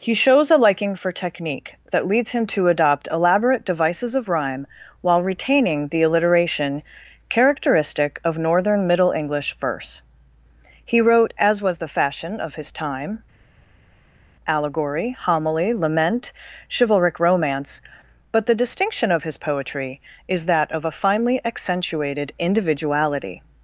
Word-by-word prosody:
He 230 -1 0
shows 270 +6 +6
a 320 - +8
liking 205 -5 +3
for 185 0 -5
technique 170 -5 -7 0.2
that - - 0
leads 220 +4 0
him 235 -2 -1
to 180 -2 +3
adopt 150 -4 +2
elaborate 200 +10 +2
devices 175 +7 0
of 255 -7 -2
rhyme, 140 -5 -2 0.4
while 175 -1 +3
retaining 185 - 0
the 165 +2 -1
alliteration 165 -3 +2 0.5
characteristic 155 - +2
of 165 -1 -2
Northern 185 +4 +1
Middle 180 +1 +3
English 145 -1 -3
verse. 65 +3 -3 0.8
He 235 0 +2
wrote 230 0 +4
as 205 0 +3
was 185 -4 -1
the 165 - -7
fashion 155 +8 -3
of 150 - -8
his 155 -2 -4
time, 150 +8 -6 1.2
allegory, 150 +5 -2
homily, 170 -2 -1
lament, 160 - 0 0.4
chivalric 205 - +2
romance, 160 -5 +1 0.5
but 225 -1 0
the 235 0 +2
distinction 250 - +1
of 165 -4 +1
his 155 -3 -4
poetry 140 -2 -5 0.3
is 180 -3 -1
that 165 -4 +2
of 160 0 -5
a 160 - -2
finely 230 +9 0
accentuated 160 -10 -2
individuality. 150 - -1
170 Hz, 130 wpm, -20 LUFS, 150-210 Hz, 1.2 s, a